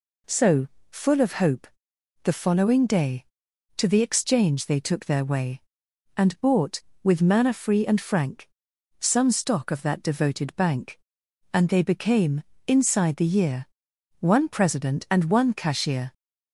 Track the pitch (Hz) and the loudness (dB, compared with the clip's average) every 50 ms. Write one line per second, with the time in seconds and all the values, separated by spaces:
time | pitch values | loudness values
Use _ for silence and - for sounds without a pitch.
0 | _ _ _ _ _ - - - 262 196 156 135 131 - - - - _ - - | _ _ _ _ _ -10 -2 2 2 4 4 2 0 -4 -12 -20 -20 _ -18 -4
1 | - 277 294 277 254 185 - - 190 160 131 - - - _ _ _ _ _ _ | 0 0 2 2 0 -2 0 0 0 0 0 -2 -8 -20 _ _ _ _ _ _
2 | _ _ _ _ _ 196 160 - - 185 175 185 196 214 247 262 262 214 226 180 | _ _ _ _ _ -6 -4 -2 -2 0 0 2 2 2 2 2 2 0 0 0
3 | 147 131 127 127 _ _ _ _ _ _ _ _ _ _ _ - - 180 202 214 | 0 -2 -4 -8 _ _ _ _ _ _ _ _ _ _ _ -4 0 2 2 2
4 | 233 - - - - - 254 247 214 165 143 131 - - 151 139 _ - 175 - | 2 0 -2 -6 -2 0 2 2 2 2 0 -2 -2 -2 -4 -2 _ -4 -6 -4
5 | - - 147 139 139 135 139 135 131 127 131 - _ _ _ _ _ _ _ _ | -2 -2 -2 -2 -2 -2 -4 -4 -4 -6 -8 -12 _ _ _ _ _ _ _ _
6 | _ _ _ - 196 190 - _ - 269 269 208 147 - - - _ - - - | _ _ _ 0 0 0 0 _ 0 2 2 2 0 -2 -6 -14 _ -18 -20 -4
7 | - 190 185 160 175 175 196 220 247 254 226 - - - 208 208 214 - 214 202 | 0 0 2 4 4 4 4 4 2 0 -2 -2 -2 0 0 0 2 0 0 -2
8 | - - 220 175 143 131 - - - _ _ _ _ _ _ _ _ _ _ _ | 0 -2 0 0 0 -2 -6 -12 -20 _ _ _ _ _ _ _ _ _ _ _
9 | - - - 240 262 262 220 - - - 233 160 - - 160 139 - 151 151 - | -4 -2 0 2 2 2 0 0 -2 -2 -2 -2 -2 -6 -8 -4 -2 -4 -4 -2
10 | - 165 147 - 156 143 139 - 143 135 - - 185 170 143 123 - - - _ | -4 -6 -2 0 -2 -2 -2 -4 -8 -8 -2 -2 0 0 0 -2 -6 -10 -20 _
11 | _ _ _ _ _ _ _ _ _ _ - 185 175 165 196 185 165 - 180 - | _ _ _ _ _ _ _ _ _ _ 0 0 0 2 2 0 2 0 -2 -2
12 | - 208 240 226 180 151 143 147 - _ - - _ - 262 269 254 - - 214 | 0 0 0 2 2 0 -2 -4 -6 _ -20 -10 _ 0 2 2 2 2 0 0
13 | 180 160 147 - 170 165 180 208 185 147 127 131 135 _ _ _ _ _ _ _ | 0 0 0 0 -2 0 2 0 0 0 -2 -6 -8 _ _ _ _ _ _ _
14 | _ _ _ _ - 165 202 262 311 302 - - 196 165 - 139 - 135 135 151 | _ _ _ _ 0 2 2 2 2 0 0 0 0 0 0 -2 -4 -2 -4 -4
15 | - _ 190 185 165 160 202 233 254 254 214 - - 160 139 - - 151 139 127 | -2 _ 0 0 2 2 2 2 2 0 -2 -2 -4 -4 -2 -2 -4 -4 -4 -4
16 | 123 131 _ _ _ _ _ _ _ _ | -6 -8 _ _ _ _ _ _ _ _